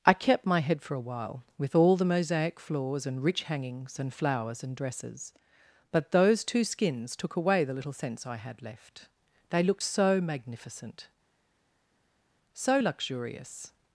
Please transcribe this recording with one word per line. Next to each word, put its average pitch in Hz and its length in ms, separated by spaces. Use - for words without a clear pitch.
I 185 100
kept - 340
my 175 140
head 151 200
for - 140
a 123 100
while, 120 380
with 139 160
all 175 200
the 185 100
mosaic 170 540
floors 139 460
and 131 160
rich 170 220
hangings 131 560
and 135 120
flowers 117 520
and 131 120
dresses, 123 560
but 160 200
those 196 320
two 240 200
skins 127 520
took - 200
away 180 280
the 131 120
little 135 180
sense 120 320
I 123 120
had 110 260
left. - 460
They 175 120
looked 185 220
so 190 400
magnificent! 123 840
so 262 260
luxurious." 135 920